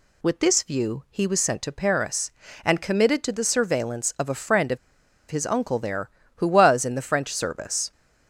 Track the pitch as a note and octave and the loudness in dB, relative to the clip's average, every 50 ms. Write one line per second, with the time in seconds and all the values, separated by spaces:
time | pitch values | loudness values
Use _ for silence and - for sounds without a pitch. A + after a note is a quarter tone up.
0 | _ _ _ _ - E3+ E3+ _ D4+ F4+ - - - - D3 C3 A#2 A2 A2+ C3+ | _ _ _ _ -2 -2 0 _ 2 2 2 2 -2 -2 -2 -2 -2 -2 -2 -6
1 | - _ _ - G3 F#3 G3 F#3 - - A#2 - - D3 C#3+ - F#3+ G3+ F#3+ C#3+ | -10 _ _ -2 -2 0 0 -2 -2 -2 -4 -4 -6 -10 -8 -2 -2 0 0 0
2 | A2+ - - - - - _ _ - - - - - - E3+ E3 - - F#3+ G3+ | -2 -2 -4 -6 -6 -8 _ _ -20 -20 -20 -4 0 0 0 0 -2 -4 2 2
3 | A3 A#3 D4 D4 - - G#3 G#3+ A3+ - - B3 A#3 F3+ D#3+ B2+ A2+ A#2 A#2+ A#2 | 4 4 2 0 -2 -6 -6 -2 -2 0 0 0 0 0 0 0 0 -4 -6 -4
4 | - - - - C#3+ C#3 C3+ - - - A3 G3+ D#3 B2 B2+ - _ _ _ _ | -6 -6 -4 -4 -4 -4 -4 -8 0 2 2 2 2 0 -2 -6 _ _ _ _
5 | _ _ _ _ _ - D3+ D3+ D3 - - B3+ A#3+ - C3 A#2 A#2 G#2 G2 G2 | _ _ _ _ _ -6 -6 -4 -2 0 -2 -2 0 -2 -2 -2 -2 -2 -4 -4
6 | G2 - _ _ _ _ _ _ F3 E3+ E3+ G3 F#3+ D#3 B2 B2 - B2+ B2 C3+ | -6 -8 _ _ _ _ _ _ 0 4 8 8 8 8 8 4 0 -2 -4 -4
7 | - - D3+ C#3+ C#3 - - - A#2 E2+ D#2 - - - - - - - _ _ | -2 -2 -2 -2 -2 -4 -4 -4 -4 -4 -4 -6 -8 -6 -4 -4 -4 -6 _ _
8 | _ _ _ _ _ | _ _ _ _ _